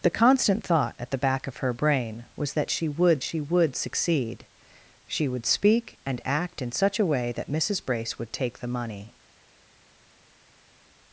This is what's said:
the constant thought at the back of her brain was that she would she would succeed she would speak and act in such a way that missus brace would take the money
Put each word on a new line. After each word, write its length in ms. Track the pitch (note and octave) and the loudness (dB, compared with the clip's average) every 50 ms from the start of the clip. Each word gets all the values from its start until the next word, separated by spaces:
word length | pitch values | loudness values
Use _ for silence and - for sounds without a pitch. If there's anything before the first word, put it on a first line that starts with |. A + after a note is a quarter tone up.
| - | 2
the 60 | E3+ | 0
constant 540 | - - A3+ B3 C4+ B3+ - - F#3+ G#3 - | 2 6 6 6 6 6 4 0 0 0 0
thought 320 | - F3 D3+ B2 A#2+ - | 2 2 2 2 0 -4
at 140 | - A#2+ - | -8 -6 -4
the 60 | - | -2
back 280 | B2 - C3+ C3 C3+ - | 0 0 0 0 0 -4
of 120 | C#3 - | -8 -8
her 160 | - - B2+ A#2+ | -2 -2 -2 0
brain 520 | A#2+ D3 D3+ D3 C3 A#2+ A2+ G#2+ A#2 A#2 - - | 2 2 2 2 2 0 -4 -6 -10 -12 -14 -6
was 180 | - D3 C#3 - | -6 -6 -2 0
that 180 | D#3 C#3+ - | -2 0 0
she 180 | - - E3 D3+ | -2 -2 -2 -2
would 340 | C#3+ D#3 F3+ F3 D#3+ C3+ - | 0 4 4 4 4 4 0
she 180 | - - D#3+ | -4 -4 -4
would 340 | D3 C#3+ E3+ F3+ E3+ D3 - | -2 0 4 4 4 2 2
succeed 680 | - - - - - - - E3+ D3 A#2+ A2+ A2 - - _ _ _ _ - - - - _ _ _ _ | -4 -8 -4 -4 -2 0 2 2 0 0 -2 -6 -10 -14 _ _ _ _ -20 -20 -20 -20 _ _ _ _
she 220 | - - - D#3 C3 | -10 -4 -2 0 0
would 160 | B2+ B2 - | 0 -2 -2
speak 520 | - - - - G#3 A3 A#3 - - - _ _ | -2 -2 4 4 4 4 4 0 -4 -20 _ _
and 160 | C3+ C3 A#2+ - | -4 -4 -2 -2
act 360 | - C#3 D3+ F3 F3+ _ - | -2 -2 -2 -2 -4 _ -6
in 120 | C3 A#2+ - | -6 -6 0
such 260 | - G3 G3 - - | 0 0 0 2 0
a 60 | G#3 | 2
way 280 | E3 D3+ B2 B2 A#2+ A#2+ | 2 2 0 0 -2 -4
that 100 | - - | -4 -4
missus 320 | - C#3 D#3 - - G3+ - | -2 -2 -2 -2 -2 -4 -4
brace 400 | - - B2 A#2 A#2 - - - | -2 -2 -2 -2 -2 -8 -8 -8
would 140 | A#2+ - - | -8 -8 -4
take 260 | - C3+ A#2+ - - | -4 -4 -4 -4 -6
the 80 | - | -6
money 460 | A#2+ B2 B2 A#2+ A2+ G#2 G2 G2+ A2 - _ _ _ _ _ _ _ _ _ _ _ _ _ _ _ _ _ _ _ _ _ _ _ _ _ _ _ _ _ _ _ _ _ _ _ _ _ _ _ | -4 -4 -4 -4 -6 -6 -10 -12 -14 -18 _ _ _ _ _ _ _ _ _ _ _ _ _ _ _ _ _ _ _ _ _ _ _ _ _ _ _ _ _ _ _ _ _ _ _ _ _ _ _